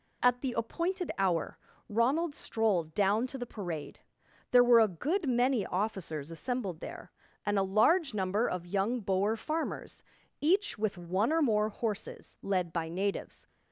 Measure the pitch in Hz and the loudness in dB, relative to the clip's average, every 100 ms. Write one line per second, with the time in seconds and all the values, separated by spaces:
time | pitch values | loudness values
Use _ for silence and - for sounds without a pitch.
0 | _ _ 254 247 262 233 226 - 339 370 | _ _ 0 0 -2 -2 -2 -2 -2 0
1 | 320 - 190 170 107 - _ - - 208 | -4 0 0 0 -2 -10 _ -20 -6 0
2 | 233 311 339 - - 226 220 185 160 - | 2 2 -2 -6 -8 0 2 2 0 0
3 | 190 214 254 254 240 - 175 156 143 - | 2 2 -2 -4 -8 -6 -4 -4 -6 -14
4 | _ _ _ _ _ 247 240 233 214 175 | _ _ _ _ _ 4 8 6 6 0
5 | 277 392 269 240 254 262 185 180 214 196 | -2 0 2 2 2 2 0 -2 -2 -4
6 | - 156 147 165 - 254 196 160 139 - | -4 -4 -4 -6 -2 -2 -2 -6 -8 -8
7 | - _ _ _ - 208 190 196 247 370 | -12 _ _ _ -2 0 2 4 4 4
8 | 311 208 185 190 247 180 175 190 208 247 | -2 -4 -2 0 0 -2 -2 -2 0 -2
9 | 196 185 202 220 - 320 254 147 - - | 0 0 2 -2 -2 -2 -2 -6 -8 -12
10 | _ _ _ _ 294 392 - - 208 - | _ _ _ _ 2 2 0 -2 -4 -4
11 | 170 185 240 330 277 208 214 - 226 202 | -4 0 2 2 2 2 0 -2 -2 -2
12 | 151 - - - 196 190 175 170 165 175 | -6 -10 -12 -10 -2 0 0 -4 -4 0
13 | 202 156 92 - - _ _ | 0 -2 -8 -14 -16 _ _